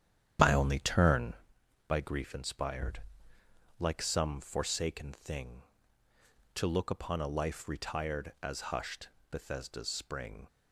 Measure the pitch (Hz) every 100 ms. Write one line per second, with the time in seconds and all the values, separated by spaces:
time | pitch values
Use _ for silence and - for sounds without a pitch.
0 | _ _ _ - 147 69 69 69 - -
1 | 85 65 58 - - _ _ _ _ 78
2 | 73 71 67 76 73 - 67 65 64 -
3 | - - - - - - - - 85 78
4 | - - 78 71 - 73 73 - 82 -
5 | 71 - - 71 62 62 - _ _ _
6 | _ _ - _ _ - 90 85 - 95
7 | - 85 73 73 80 - - 76 - 80
8 | 78 73 71 - 71 71 - 64 - -
9 | - _ _ - - 69 65 62 57 -
10 | - 69 58 52 - _ _